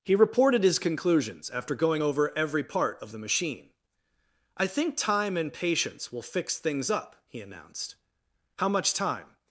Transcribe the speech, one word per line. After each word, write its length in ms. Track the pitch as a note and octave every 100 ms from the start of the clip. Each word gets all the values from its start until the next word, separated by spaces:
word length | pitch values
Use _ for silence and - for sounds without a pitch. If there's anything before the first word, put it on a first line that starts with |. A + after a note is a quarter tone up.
He 120 | -
reported 480 | G3 A3 A3+ C4+ A#3+
his 160 | F#3 D#3+
conclusions 680 | E3+ D#3 F3+ E3 G#2+ A2+ -
after 260 | B2 -
going 280 | B2+ D#3+ D#3
over 360 | D3+ C#3 D3 D3+
every 260 | D#3 D3+
part 380 | C3+ F#3 C3+ -
of 120 | A2
the 80 | A2
machine. 520 | G#2+ - E3+ G2 C#2+ _ _ _ _ _ _ _ _ -
"I 100 | F#3+
think 300 | C#4 D#4+ -
time 400 | - G#3 G#3 F3+
and 160 | D#3
patience 580 | - F3 E3 - - -
will 120 | A#2+
fix 360 | - F#3 - -
things 320 | D#3+ C#3+ C3
up," 260 | G3+ - - _
he 120 | B2
announced. 540 | G2 F2+ D#2 - - - _ _ _ _ _ -
"How 120 | G3
much 240 | G3+ -
time?" 440 | - F#3+ A2 - _ _